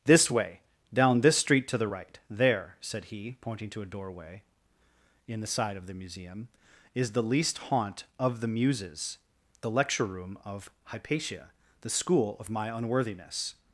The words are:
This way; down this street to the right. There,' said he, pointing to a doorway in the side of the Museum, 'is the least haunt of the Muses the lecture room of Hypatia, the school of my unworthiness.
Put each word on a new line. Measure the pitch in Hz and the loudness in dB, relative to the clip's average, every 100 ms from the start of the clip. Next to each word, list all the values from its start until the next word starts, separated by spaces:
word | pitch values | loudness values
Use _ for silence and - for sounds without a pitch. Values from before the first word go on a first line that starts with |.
This | - 160 - | 10 8 8
way; | 117 95 87 _ _ _ | 2 -2 -8 _ _ _
down | 110 131 120 | 4 6 8
this | 139 156 | 8 6
street | - 139 131 | 4 2 4
to | 120 | -2
the | 110 | -2
right. | 95 87 - _ | -4 -8 -20 _
There,' | 104 127 104 82 - | 2 4 4 -4 -14
said | - 110 92 | -10 -10 -10
he, | 107 107 127 | -12 -12 -10
pointing | 117 107 107 | -10 -8 -8
to | 110 | -10
a | 98 | -10
doorway | 101 95 90 82 98 _ _ _ _ _ _ _ _ - | -10 -10 -12 -14 -16 _ _ _ _ _ _ _ _ -10
in | 110 | -8
the | 107 | -4
side | - 107 98 | -2 -4 -4
of | 90 | -12
the | |
Museum, | 92 92 92 87 98 123 _ _ _ _ | -12 -12 -14 -14 -14 -16 _ _ _ _
'is | 127 123 | -4 0
the | 113 | 0
least | 113 139 160 - | 2 2 0 -6
haunt | - 131 101 95 - - | -2 -2 -2 -8 -18 -2
of | 131 117 | -2 -2
the | 113 | -4
Muses | 113 127 127 92 73 - - _ _ _ _ | 0 0 0 -6 -10 -10 -12 _ _ _ _
the | 117 | -2
lecture | 117 143 - 110 | 0 0 0 -2
room | 92 90 101 | -4 -10 -12
of | 104 101 - _ | -10 -12 -12 _
Hypatia, | - 110 - 151 - 90 65 _ _ _ | -14 -12 -4 -4 -4 -10 -16 _ _ _
the | 113 | -6
school | - - 175 107 104 | -4 2 2 2 -4
of | 110 | -6
my | 110 110 | -4 -4
unworthiness. | 113 113 127 113 92 82 - - - _ | -4 0 0 0 -6 -10 -8 -8 -12 _